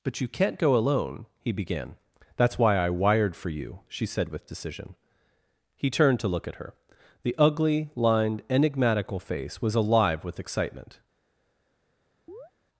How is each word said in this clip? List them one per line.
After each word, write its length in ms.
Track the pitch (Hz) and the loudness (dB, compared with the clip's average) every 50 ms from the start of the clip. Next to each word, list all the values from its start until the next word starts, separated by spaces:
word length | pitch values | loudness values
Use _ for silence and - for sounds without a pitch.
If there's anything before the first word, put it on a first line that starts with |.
| _ | _
"But 160 | 135 - - | -6 -4 -4
you 80 | 131 | -6
can't 320 | 120 - - 185 208 196 - | -6 0 0 0 0 0 0
go 160 | 175 147 131 | 2 2 4
alone" 520 | 117 113 135 147 123 82 65 69 - 110 _ _ _ | 4 2 2 2 0 0 -2 -6 -10 -14 _ _ _
he 120 | _ 123 | _ -4
began. 440 | 101 95 92 - 90 76 64 65 85 _ _ _ _ _ - _ _ | -4 -4 -2 -2 -4 -4 -4 -8 -12 _ _ _ _ _ -20 _ _
"That's 220 | - 123 123 - | 2 2 2 4
why 180 | - 117 110 101 | 4 4 4 4
I 140 | 95 87 87 | 4 2 2
wired 460 | 90 87 95 101 107 113 107 98 82 | 0 2 2 4 4 4 2 0 -2
for 140 | - - 90 | -4 -6 -6
you," 320 | 78 76 67 58 90 98 _ | -6 -4 -8 -8 -10 -16 _
she 200 | _ - - 113 | _ -6 -6 -6
said 220 | - - 110 87 82 | -4 -2 -4 -4 -4
with 180 | 76 76 _ | -4 -10 _
decision. 500 | - - - - 80 - - - - 95 _ _ _ _ _ _ _ _ _ _ _ _ _ _ _ _ | -12 -14 -10 -10 -10 -10 -10 -14 -16 -18 _ _ _ _ _ _ _ _ _ _ _ _ _ _ _ _
He 140 | _ - 135 | _ -4 -2
turned 320 | - - 156 139 127 113 | 2 4 4 4 4 2
to 80 | - 98 | 0 -2
look 180 | 87 85 - | -2 -2 -4
at 80 | - - | -8 -10
her. 180 | - - - _ _ _ _ _ _ _ _ _ _ _ | -10 -14 -14 _ _ _ _ _ _ _ _ _ _ _
The 120 | 123 - | -4 2
ugly, 520 | - 151 156 147 156 160 156 151 151 156 147 _ | 4 4 4 4 2 0 0 0 0 -4 -6 _
lined, 480 | 120 117 113 113 110 110 110 110 107 - - | 0 2 4 4 4 2 0 -2 -4 -4 0
enigmatical 680 | 127 131 147 151 139 135 127 117 110 107 98 - 104 92 | 2 2 2 2 2 2 2 2 2 2 -2 -4 -6 -8
face 420 | - - 87 73 67 71 - - | -6 -6 -6 -6 -4 -8 -8 -4
was 140 | - 110 104 | -2 0 2
alive 480 | 117 107 107 113 113 104 90 80 76 - | 2 2 4 4 4 4 4 0 -2 -4
with 160 | 90 - - | -8 -8 -8
excitement. 640 | 90 - - 110 90 - - 64 - - - _ _ _ _ _ _ _ _ _ _ _ _ _ _ _ _ _ _ _ _ _ _ _ _ _ _ - 370 466 571 698 _ _ _ _ _ | -10 -6 -4 -4 -4 -4 -6 -12 -16 -18 -20 _ _ _ _ _ _ _ _ _ _ _ _ _ _ _ _ _ _ _ _ _ _ _ _ _ _ -18 -18 -18 -18 -20 _ _ _ _ _